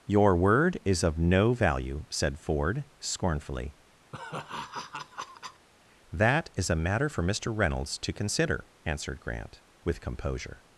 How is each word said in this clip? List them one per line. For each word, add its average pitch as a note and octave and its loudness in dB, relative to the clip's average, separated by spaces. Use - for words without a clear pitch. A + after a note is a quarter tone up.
"Your G2+ 6
word A2+ 4
is F#2+ 2
of D#2+ 2
no F#2 6
value," C#2+ -2
said C#2+ -2
Ford, E2 -2
scornfully. D2 -4
"That A2+ 4
is - -2
a E2+ 4
matter G2 0
for F#2+ -2
Mister G2 -2
Reynolds D2+ 0
to - -4
consider," - -2
answered C#2+ -4
Grant, - -10
with - -2
composure. - -6